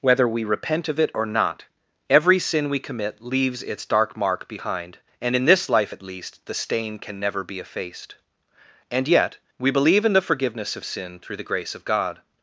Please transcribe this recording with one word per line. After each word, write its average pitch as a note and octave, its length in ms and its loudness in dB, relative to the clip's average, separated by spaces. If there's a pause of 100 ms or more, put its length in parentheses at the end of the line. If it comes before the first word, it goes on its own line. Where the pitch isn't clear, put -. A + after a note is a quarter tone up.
Whether B2+ 260 4
we A#2 160 -2
repent D3+ 460 -2
of D3 100 -4
it D#3 140 0
or A2 140 -2
not, G#2+ 380 -2 (440)
every D#3+ 300 8
sin D3 320 -2
we C#3 80 -2
commit G#2+ 420 -8
leaves B2 400 -2
its - 240 -8
dark A2 320 0
mark F#2+ 300 -2
behind, F#2 500 -8 (240)
and B2 140 -2
in B2+ 100 0
this F3 240 4
life A2 240 2
at F#2 100 -12
least F#2+ 460 -14
the A2 80 -8
stain A2 440 -6
can G2+ 200 -12
never G2 240 -4
be F#2 160 -10
effaced; - 560 -12 (760)
and C3 160 -2
yet A2+ 300 2 (200)
we C3 120 0
believe D#3+ 340 4
in G#3+ 80 2
the F#3+ 80 4
forgiveness A#2+ 560 -4
of F#2 80 -12
sin F2+ 340 -10
through - 160 -10
the G2+ 160 -10
grace F#2 240 -4
of F#2 80 -16
God. F#2+ 380 -2 (220)